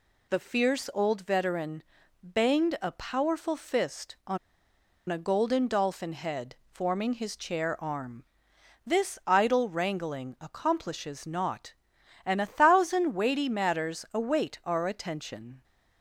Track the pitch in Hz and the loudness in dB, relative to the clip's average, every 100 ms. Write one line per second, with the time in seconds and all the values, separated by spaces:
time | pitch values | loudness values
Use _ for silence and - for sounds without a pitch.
0 | _ _ _ 185 - 240 247 269 - 196 | _ _ _ -4 0 2 2 2 -2 0
1 | 208 214 185 190 180 170 156 156 _ _ | 2 0 0 0 2 -2 -4 -8 _ _
2 | _ _ 180 220 233 294 330 320 180 - | _ _ -4 2 4 4 2 0 -6 -8
3 | - 254 302 320 - 311 - 247 160 - | -6 -2 0 0 -2 -6 -2 -2 0 -4
4 | - - - 190 _ _ _ _ _ _ | -16 -16 -6 -6 _ _ _ _ _ _
5 | - 165 165 190 226 254 254 214 190 - | -6 -4 0 2 2 2 2 2 0 -2
6 | 170 151 165 139 123 - _ - 180 185 | -8 -6 -4 -4 -8 -16 _ -4 0 0
7 | 226 233 220 - - 165 160 - 156 147 | -2 -2 -6 -8 -6 -2 -2 -2 -4 -6
8 | 127 117 - _ _ _ - _ - 359 | -6 -14 -20 _ _ _ -20 _ 0 0
9 | 392 - - 185 226 254 233 165 185 190 | 0 -6 2 4 4 2 2 -2 -2 -2
10 | 165 139 127 - 156 - 311 330 180 156 | -4 -6 -8 -12 -16 -4 0 0 -2 -8
11 | 156 143 160 170 180 - - _ _ _ | -10 -10 -6 -4 -4 -4 -12 _ _ _
12 | _ - - 190 202 - 302 370 349 359 | _ -10 -2 -2 -2 6 8 8 6 2
13 | 349 185 220 277 277 208 190 160 160 165 | 2 2 2 2 0 2 2 2 -2 -6
14 | - 220 233 302 190 - - 165 170 208 | -6 -4 0 0 0 -6 -2 -2 -2 -4
15 | 185 156 - 110 113 131 _ _ _ _ | -8 -8 -8 -12 -14 -18 _ _ _ _